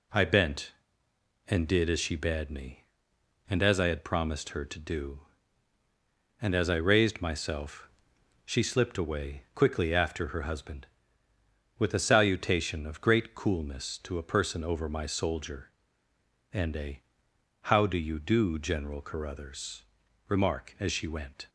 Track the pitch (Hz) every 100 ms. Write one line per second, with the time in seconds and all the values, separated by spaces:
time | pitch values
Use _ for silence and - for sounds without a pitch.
0 | _ 104 87 104 82 71 - _ _ _
1 | _ _ _ _ - 95 78 92 82 82
2 | - 85 82 80 73 69 65 - _ _
3 | _ _ _ _ - 92 101 95 87 78
4 | - 87 80 76 - 78 71 78 76 80
5 | 69 71 - _ _ _ _ _ _ _
6 | _ _ _ _ 107 90 87 82 85 107
7 | 110 - 85 80 - 76 73 - - _
8 | _ _ _ _ - 123 110 127 117 -
9 | 78 73 71 69 _ - 135 - 82 87
10 | 82 - 76 82 76 78 - 71 - _
11 | _ _ _ _ _ _ _ _ 110 98
12 | - 113 104 92 - 87 - 80 76 78
13 | - 113 - - 107 90 73 67 - -
14 | - 87 80 104 90 87 80 80 80 78
15 | 76 - 85 80 76 69 - _ _ _
16 | _ _ _ _ _ 107 82 76 73 71
17 | _ _ _ _ _ _ - 107 104 90
18 | 78 78 76 113 101 80 73 78 73 71
19 | - 80 76 71 69 71 - - _ _
20 | _ _ _ 98 95 73 - - 92 -
21 | 85 80 71 - -